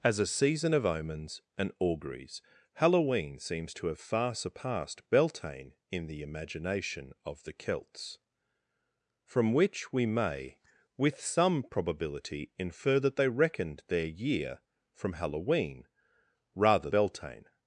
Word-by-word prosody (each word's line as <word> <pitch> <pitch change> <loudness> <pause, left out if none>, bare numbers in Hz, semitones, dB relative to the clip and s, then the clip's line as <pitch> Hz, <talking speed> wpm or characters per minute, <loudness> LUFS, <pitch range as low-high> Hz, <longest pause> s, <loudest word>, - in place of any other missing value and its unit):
As 115 -3 +5
a 105 - +3
season 155 +3 +3
of 150 - +5
omens 80 -1 -3 0.2
and - - -1
auguries 80 -6 -3 0.4
Hallowe'en 140 - +4
seems 80 -1 -5
to - - -5
have - - -4
far 120 +2 -1
surpassed 110 - -5
Beltane 65 -2 +2 0.2
in 85 -4 -4
the 75 -1 -9
imagination 80 -1 -5
of - - -10
the - - -11
Celts; - - -6 1.1
from 115 -3 +2
which 190 +4 +2
we 125 -2 +2
may 95 - -2 0.4
with 140 +2 +2
some 170 -3 +3
probability 75 - -5
infer 95 +10 +1
that 140 0 +1
they 135 -1 +4
reckoned 120 - +1
their 80 -2 0
year 80 - -3 0.3
from - - -5
Hallowe'en 75 -5 -1 0.7
rather 105 +1 +5
Beltane. 105 -2 0
95 Hz, 125 wpm, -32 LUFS, -, 1.1 s, As